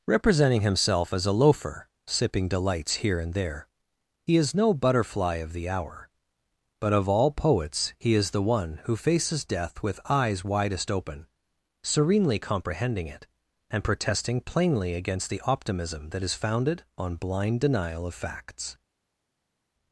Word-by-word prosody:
Representing 150 - +5
himself 90 -4 +2
as 95 +1 0
a - - +3
loafer, 140 +9 +3 0.2
sipping 95 -2 0
delights 90 -5 0
here 95 -7 0
and 85 +2 -6
there, 85 -7 -4 0.6
he 165 - +3
is 160 -2 +3
no 215 +2 +5
butterfly 115 - +1
of 80 0 -7
the 85 0 -6
hour, 95 -4 -6 0.7
but 105 -1 0
of 100 -2 +3
all 105 +9 +5
poets 145 - +1
he 115 -2 +2
is 100 -5 +2
the 105 - 0
one 100 -8 -1
who 115 - 0
faces 155 - +1
death 85 -6 -5
with 100 -3 -3
eyes 115 -10 +2
widest 100 -2 -1
open, 80 -6 -5 0.6
serenely 155 - +3
comprehending 100 +1 -3
it, 75 - -15 0.4
and - - -2
protesting 125 +1 0
plainly 140 - 0
against 95 +2 -3
the 100 - -5
optimism 85 - -3
that 95 +1 -6
is 90 -2 0
founded 125 +10 -1
on 90 -2 -5
blind 95 +6 -2
denial 90 - 0
of 85 - -8
facts. - - -9
100 Hz, 150 wpm, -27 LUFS, 90-125 Hz, 0.7 s, Representing